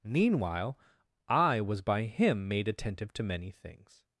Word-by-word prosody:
Meanwhile, 135 - +1 0.5
I 110 - +5
was 105 -1 -3
by 105 +2 +1
him 110 - +2
made 100 +1 -1
attentive 105 -1 -5
to - - -5
many 90 -2 -5
things. 95 - -21
105 Hz, 145 wpm, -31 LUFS, 95-115 Hz, 0.5 s, I